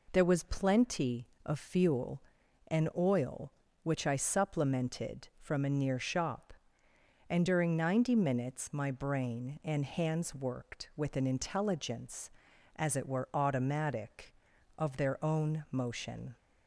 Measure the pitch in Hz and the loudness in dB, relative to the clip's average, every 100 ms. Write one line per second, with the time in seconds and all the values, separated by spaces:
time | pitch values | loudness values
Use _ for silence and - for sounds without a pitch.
0 | - 185 175 175 - - 190 208 247 - | 2 4 6 4 2 0 4 4 4 2
1 | 131 120 - _ - 147 - 180 180 123 | 0 -2 -8 _ -6 -6 0 4 4 4
2 | - 135 - _ _ _ - 160 156 175 | -2 -10 -14 _ _ _ -2 0 2 2
3 | 180 196 123 - 139 _ _ _ 165 156 | 2 4 0 -4 -12 _ _ _ -2 0
4 | 151 135 - 196 196 - 139 131 123 - | 0 0 0 0 0 2 2 2 -2 -4
5 | 113 113 - _ - 147 139 139 135 127 | -8 -8 -16 _ -4 -2 0 2 2 0
6 | - 180 165 117 - - _ _ _ _ | -2 -2 -2 -6 -14 -20 _ _ _ _
7 | _ _ - 170 175 180 170 165 165 214 | _ _ -2 0 4 4 2 2 2 2
8 | 247 233 160 120 123 - - 147 139 127 | 4 4 4 2 -2 -8 -8 -4 -4 -2
9 | 139 139 127 117 123 151 151 147 135 - | -2 -2 -2 -4 -8 -8 -4 -2 -2 -2
10 | 160 160 170 131 135 123 - - - - | -2 -2 -4 -4 -6 -6 -14 -16 -14 -6
11 | 147 139 131 131 - 190 208 170 - 117 | -4 -2 0 -2 -2 -2 0 -2 -4 -8
12 | 127 - - - - - - - 156 139 | -8 -12 -14 -18 -20 -20 -20 -4 -2 0
13 | 135 131 - 147 143 135 131 147 151 117 | -2 -4 -2 0 2 2 0 0 0 -2
14 | 104 - - - _ _ _ - 156 131 | -8 -16 -20 -20 _ _ _ -4 -4 0
15 | 139 - 156 156 151 156 147 131 123 - | 0 0 0 0 0 -2 -4 -4 -2 -4
16 | - 117 123 117 _ _ | -8 -8 -10 -14 _ _